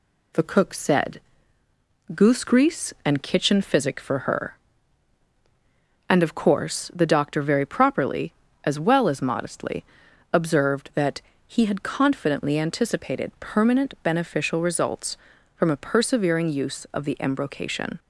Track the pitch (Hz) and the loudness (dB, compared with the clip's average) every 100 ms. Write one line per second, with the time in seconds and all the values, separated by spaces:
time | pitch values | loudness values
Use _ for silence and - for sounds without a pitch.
0 | _ _ _ - 160 208 - - - 135 | _ _ _ -4 0 0 0 -4 0 0
1 | - - _ _ _ _ _ _ _ _ | 0 -8 _ _ _ _ _ _ _ _
2 | - 165 208 254 - 247 302 - - - | -16 4 4 4 2 4 4 0 -12 -6
3 | 151 143 - 180 - 202 - 151 135 - | -2 -2 0 0 2 0 2 0 0 -6
4 | - 139 - - - - _ _ _ _ | -4 -4 -2 -4 -4 -14 _ _ _ _
5 | _ _ _ _ _ _ _ _ _ _ | _ _ _ _ _ _ _ _ _ _
6 | _ 185 165 - 185 143 160 - - 180 | _ 2 2 2 2 2 0 -8 -10 -2
7 | 165 156 147 156 143 139 139 - 269 262 | 2 4 2 -2 0 0 0 2 2 2
8 | 131 - - _ _ _ 156 147 165 269 | -2 -2 -6 _ _ _ -4 0 2 4
9 | 208 139 131 120 - - - - _ _ | 2 0 -2 -4 -8 -10 -8 -8 _ _
10 | _ _ _ 175 160 160 139 139 - - | _ _ _ -2 2 2 2 -2 -4 -2
11 | 143 - _ _ _ - 214 190 - - | -2 -4 _ _ _ -2 0 -2 -6 0
12 | 277 277 156 143 143 147 160 - 240 165 | 0 2 -2 -2 -2 -2 -2 -2 -2 -2
13 | - - - _ - 214 226 254 277 - | -4 -6 -6 _ -4 2 2 2 -2 -4
14 | 165 165 170 151 - 165 175 165 131 - | -2 -2 -2 -4 -2 -2 -2 0 -2 -4
15 | - - - _ _ _ 170 143 - 226 | -10 -12 -18 _ _ _ 0 0 0 0
16 | 233 254 180 165 165 139 135 - - - | 2 0 2 0 0 -2 -4 -8 -8 -6
17 | 143 - 135 135 143 - - - - - | -6 -4 -4 -4 -6 -8 -8 -6 -8 -8